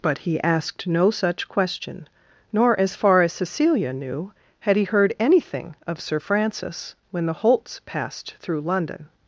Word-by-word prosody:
But 155 -4 0
he 165 -3 -2
asked 165 +2 -1
no 175 +4 +4
such 180 -5 -2
question, 185 -3 -3 0.4
nor, 230 +1 +4
as 190 -1 +1
far 190 -3 +6
as 170 -1 +2
Cecilia 200 - +1
knew, 140 +9 -7 0.3
had 200 -3 +3
he 205 0 +3
heard 200 0 +3
anything 230 - +2
of 170 -1 -6
Sir 155 - -2
Francis 205 0 -3 0.2
when 175 -2 -2
the 165 +4 -4
Holts 240 +3 +2
passed - - -7
through 160 -4 -4
London. 165 -2 -3
180 Hz, 160 wpm, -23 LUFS, 165-205 Hz, 0.4 s, far